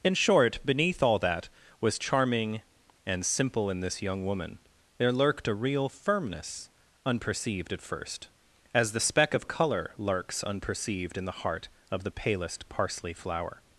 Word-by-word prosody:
In 185 0 +4
short, 115 -8 +6
beneath 155 +6 +3
all 110 -3 +6
that 90 -2 0 0.3
was - - +2
charming 115 -5 +1 0.4
and 90 -2 -1
simple 115 -6 +2
in 90 -1 -3
this 90 +2 -3
young 95 -1 -3
woman 95 -4 -4 0.4
there 125 0 +4
lurked 140 0 +3
a 110 - +2
real 135 +5 0
firmness, 200 +6 -3 0.4
unperceived 115 -6 -2
at - - -4
first, - - -8 0.5
as 115 -3 +5
the 115 - -1
speck 150 +4 +5
of - - 0
colour 165 -2 0
lurks 100 -5 -2
unperceived 95 -2 -4
in 95 - -4
the 90 - -7
heart - - -4 0.2
of - - -4
the - - -4
palest - - -3
parsley 85 -2 -3
flower. 85 -1 -6
110 Hz, 155 wpm, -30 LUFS, 95-135 Hz, 0.5 s, short